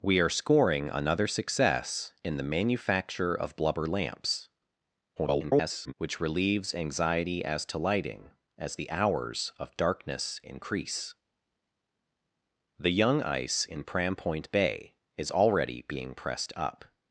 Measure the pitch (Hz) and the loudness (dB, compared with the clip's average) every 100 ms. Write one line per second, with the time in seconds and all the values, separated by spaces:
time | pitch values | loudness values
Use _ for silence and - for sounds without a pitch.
0 | 98 92 82 - - 151 110 73 71 71 | 6 6 4 2 4 6 6 4 0 0
1 | 73 85 107 - - - 117 64 - - | 2 2 2 0 -4 2 4 4 -2 -8
2 | - _ 90 73 69 78 113 123 - 95 | -10 _ -4 -2 0 0 0 0 0 0
3 | - - 87 87 - - 78 76 80 98 | -2 -4 -2 -2 -4 0 0 0 -2 -2
4 | 71 - - - - _ _ _ _ _ | -2 -4 -6 -6 -8 _ _ _ _ _
5 | _ - 76 71 76 143 78 - - - | _ -4 0 0 2 2 2 -4 -10 -8
6 | 80 - 82 80 95 101 95 85 78 71 | -6 -2 -2 2 2 2 -2 -4 -4 0
7 | 82 85 85 87 - 78 - 82 85 101 | 2 2 0 -2 -2 -4 -4 -2 0 0
8 | 69 50 55 _ _ - 76 - 80 82 | -2 -10 -18 _ _ -10 -8 -6 -6 2
9 | 104 78 60 57 - _ - - 85 92 | 2 2 -2 -6 -6 _ -10 0 0 0
10 | - 65 - - 71 67 - 101 - - | -6 -6 -6 -8 -12 -14 -4 -4 -4 -10
11 | - - _ _ _ _ _ _ _ _ | -10 -16 _ _ _ _ _ _ _ _
12 | _ _ _ _ _ _ _ _ 85 90 | _ _ _ _ _ _ _ _ 2 4
13 | 110 147 85 67 64 - - 78 - 92 | 4 4 0 -2 -2 -4 -4 -6 -4 -2
14 | 90 95 87 80 - 101 87 - - _ | 0 -2 -2 -4 0 2 2 0 -12 _
15 | _ - 73 87 107 98 62 62 - 69 | _ -8 -2 4 6 6 2 -4 -6 -6
16 | 65 64 69 62 - - 73 - - _ | -6 -8 -6 -6 -8 -4 -4 -6 -20 _
17 | _ | _